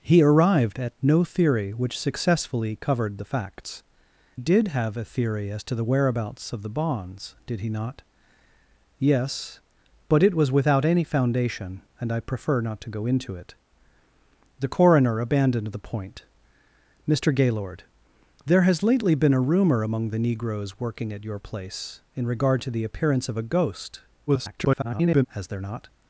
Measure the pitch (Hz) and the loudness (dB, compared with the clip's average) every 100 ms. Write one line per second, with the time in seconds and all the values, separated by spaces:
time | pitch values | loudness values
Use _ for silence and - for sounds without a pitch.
0 | - 170 147 151 175 175 117 - 123 _ | 6 6 8 6 6 4 0 -2 -8 _
1 | 135 160 175 - 165 117 98 113 127 - | 4 4 2 0 2 2 -2 -4 -4 -4
2 | 151 - - 170 - 120 110 110 - 123 | -6 -2 0 0 -2 -4 -4 -6 -4 -2
3 | 110 101 104 131 98 - - - _ _ | -2 -6 -6 -6 -6 -12 -16 -16 _ _
4 | _ _ _ - 123 196 220 131 113 110 | _ _ _ -8 2 2 2 -2 -4 -6
5 | 110 - 117 107 101 104 - 117 113 135 | -6 -2 -2 -2 -6 -8 -6 -4 0 2
6 | 139 120 107 113 - 113 104 127 160 120 | 2 0 -6 -10 -10 -8 -6 -4 -2 -4
7 | 90 98 - _ - 113 113 107 113 - | -6 -14 -18 _ -10 -6 -4 -4 -6 -10
8 | _ _ _ _ _ _ _ _ _ _ | _ _ _ _ _ _ _ _ _ _
9 | 135 135 135 - - - _ _ _ _ | 2 2 0 -8 -14 -20 _ _ _ _
10 | _ 151 196 170 139 139 139 139 147 175 | _ 4 6 4 2 2 4 2 4 2
11 | 160 139 123 123 120 - 92 92 _ _ | 2 0 2 0 -2 -4 -10 -12 _ _
12 | 117 117 - 123 - 127 113 107 - 104 | -4 -4 -4 -6 -2 -2 -2 -6 -8 -6
13 | 113 127 - 92 - - _ _ _ _ | 0 -2 -2 -12 -14 -20 _ _ _ _
14 | _ _ _ _ _ _ 131 - 180 156 | _ _ _ _ _ _ -6 4 6 8
15 | 127 113 120 143 135 120 107 101 - 113 | 4 0 0 2 2 0 -4 -10 -8 -8
16 | 92 - _ _ _ _ _ _ _ _ | -8 -16 _ _ _ _ _ _ _ _
17 | - 151 - 135 127 110 95 87 - _ | -2 0 2 2 2 0 -6 -12 -20 _
18 | _ _ _ _ 135 185 180 170 208 262 | _ _ _ _ 2 4 4 2 2 2
19 | 202 147 151 131 127 180 190 120 110 110 | 2 2 4 2 2 2 4 2 0 -2
20 | 113 110 117 113 113 104 101 - 120 - | -2 -2 -2 -2 -4 -6 -8 -8 -8 -6
21 | 110 101 107 101 - 107 92 - - - | -8 -8 -8 -10 -8 -10 -10 -12 -14 -18
22 | _ - 120 117 135 131 135 113 110 - | _ -6 -4 0 0 0 -2 -4 -6 -2
23 | 156 131 - 110 113 175 143 - - - | 0 0 -2 -6 -2 0 0 -4 -16 -18
24 | _ _ - 135 - - - 135 113 120 | _ _ -2 -2 -2 -4 0 0 -2 0
25 | 170 147 127 107 92 98 98 117 - _ | 2 2 0 -6 -8 -8 -8 -10 -14 _